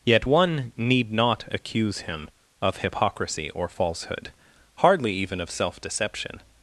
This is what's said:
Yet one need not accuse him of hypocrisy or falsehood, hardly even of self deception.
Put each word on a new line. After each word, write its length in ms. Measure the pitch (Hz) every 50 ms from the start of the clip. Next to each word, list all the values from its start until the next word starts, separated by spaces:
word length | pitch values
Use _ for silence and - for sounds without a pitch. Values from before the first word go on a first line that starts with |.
| _
Yet 240 | 120 117 110 -
one 480 | 123 143 165 185 175 160 147 127 113 -
need 340 | - 113 123 127 127 120 107
not 340 | 110 110 117 120 120 - - -
accuse 480 | - - _ - - 113 110 104 95 -
him 280 | - - 85 78 76 - _ _ _ _ _ _
of 180 | 101 95 - -
hypocrisy 720 | - 92 - - 113 98 - - 90 - - - 78 73
or 180 | - 82 87 87
falsehood, 600 | - - 92 85 85 - - - - - - - - _ _ _ _ _ _ _ _
hardly 360 | - - 170 196 170 127 107
even 280 | 92 92 98 92 98 90
of 100 | 87 -
self 300 | - - 101 90 - -
deception. 600 | - 82 - - 107 104 - - - - - - - _ _ _